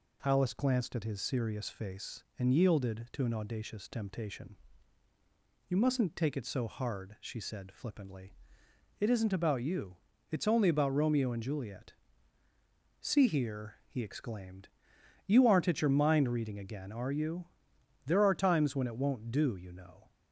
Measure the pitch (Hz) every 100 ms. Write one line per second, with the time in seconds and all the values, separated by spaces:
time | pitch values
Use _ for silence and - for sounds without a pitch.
0 | _ _ 139 135 131 - 139 127 - 117
1 | 110 101 - 127 113 107 - - 104 95
2 | - - _ - 127 135 185 160 123 110
3 | 117 - 123 113 104 113 107 107 - 120
4 | 101 - 107 - 104 104 - - _ _
5 | _ _ _ _ _ _ _ 180 247 254
6 | 185 - 160 - - 135 113 - 127 101
7 | 95 107 - 117 - 104 95 - 110 -
8 | 98 95 92 - - - _ _ _ _
9 | 214 240 220 180 160 131 127 180 95 92
10 | _ _ _ 156 214 226 196 151 139 139
11 | 156 151 131 117 117 151 113 95 - _
12 | _ _ _ _ _ _ _ _ _ _
13 | - 285 240 151 117 107 107 - _ 127
14 | 107 - - 107 92 95 - _ _ _
15 | - _ - 226 247 190 175 160 147 139
16 | 151 156 127 120 107 104 98 107 95 113
17 | 127 143 156 175 175 _ _ _ _ _
18 | 127 185 208 185 190 165 147 139 123 117
19 | 139 123 117 131 147 95 90 90 90 90
20 | - _ _